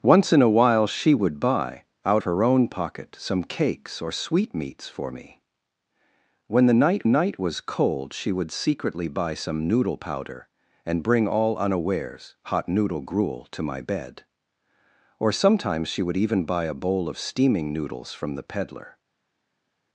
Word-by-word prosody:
Once 185 -2 +7
in 150 - +9
a 120 - +7
while 110 -1 +6
she 155 +8 +3
would 95 - +1
buy, - - -1 0.2
out 105 +1 +3
her 90 +4 +1
own 125 0 +5
pocket, - - -8
some 95 -2 -2
cakes - - -3
or - - -5
sweetmeats 160 - -2
for 65 - -7
me. 65 - -16 1.1
When 125 +3 +5
the 120 - +6
night 160 - +4
night 165 - +2
was 85 -5 -3
cold, 70 -1 -1
she - - -4
would 90 -4 -3
secretly 90 - -2
buy 70 - -3
some 80 0 -4
noodle 120 +7 +1
powder, 65 - -9 0.4
and 85 -1 -2
bring 115 -2 +3
all 110 +1 +1
unawares 95 -4 -3
hot - - -2
noodle 95 -4 0
gruel 60 -1 -3
to - - -6
my 70 -3 -5
bed; 65 - -7 1.0
or 110 -1 +2
sometimes 195 - +2
she 95 - -2
would 90 +1 -2
even 105 -4 +1
buy 85 0 -2
a 75 - -4
bowl 90 +3 -2
of - - -7
steaming 100 - +1
noodles 75 -5 -7
from 75 -1 -6
the 70 - -8
peddler. - - -9
95 Hz, 160 wpm, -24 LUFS, 80-115 Hz, 1.1 s, in